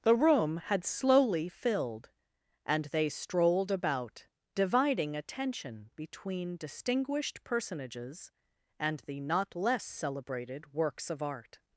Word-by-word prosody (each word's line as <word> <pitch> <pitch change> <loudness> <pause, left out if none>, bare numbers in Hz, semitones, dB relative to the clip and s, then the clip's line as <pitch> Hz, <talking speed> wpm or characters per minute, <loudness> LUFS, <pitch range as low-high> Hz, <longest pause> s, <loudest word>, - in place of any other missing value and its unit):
The 230 +1 +8
room 250 - +5
had 180 +2 -1
slowly 260 - +5
filled 175 - -2 0.5
and 155 0 +1
they 155 +1 +1
strolled 175 +5 +2
about, 135 - -2 0.3
dividing 195 - +3
attention 150 - -6
between 175 +3 -6
distinguished 260 - -2
personages 145 - -5 0.5
and 155 -1 -1
the 140 -1 -7
not 175 +7 0
less 230 +6 +1
celebrated 135 0 -6
works 155 +2 -2
of 155 -3 -4
art. 140 -6 -6
165 Hz, 110 wpm, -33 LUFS, 145-210 Hz, 0.5 s, The